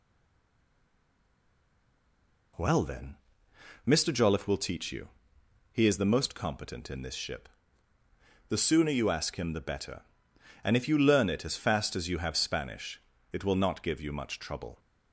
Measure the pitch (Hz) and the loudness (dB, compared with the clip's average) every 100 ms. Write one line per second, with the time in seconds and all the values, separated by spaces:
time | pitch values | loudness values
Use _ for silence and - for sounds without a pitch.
0 | _ _ _ _ _ _ _ _ _ _ | _ _ _ _ _ _ _ _ _ _
1 | _ _ _ _ _ _ _ _ _ _ | _ _ _ _ _ _ _ _ _ _
2 | _ _ _ _ _ - 90 160 76 64 | _ _ _ _ _ -4 2 2 0 -6
3 | 67 - _ _ _ - - - - 160 | -12 -16 _ _ _ -20 -20 -6 2 4
4 | - 120 107 98 - 98 - 85 - 58 | 4 4 4 4 2 -2 0 -6 -6 -10
5 | - _ _ _ _ _ _ - 110 90 | -12 _ _ _ _ _ _ 2 4 4
6 | 101 123 135 - 85 69 73 60 - 67 | 2 2 0 -6 -8 -6 -10 -12 -10 -10
7 | 64 - - 64 - _ _ _ _ _ | -8 -10 -8 -10 -14 _ _ _ _ _
8 | _ _ _ _ _ 110 - 160 156 131 | _ _ _ _ _ 0 4 4 4 2
9 | 104 82 - - 85 78 69 71 - - | 2 2 -2 -4 -4 -4 -6 -8 -8 -14
10 | - _ _ _ - - - 120 127 151 | -18 _ _ _ -20 -6 0 0 2 4
11 | 139 143 101 76 78 - - 107 - 98 | 6 6 4 -2 -6 -2 0 0 0 -4
12 | 85 87 82 78 - 82 65 53 - - | -4 -2 -2 -2 -2 -4 -4 -10 -12 -14
13 | _ _ _ - 95 95 95 80 85 73 | _ _ _ -4 0 2 2 -2 -4 -4
14 | 73 73 67 - - 71 62 - _ _ | -4 -6 -8 -12 -8 -8 -8 -14 _ _
15 | _ | _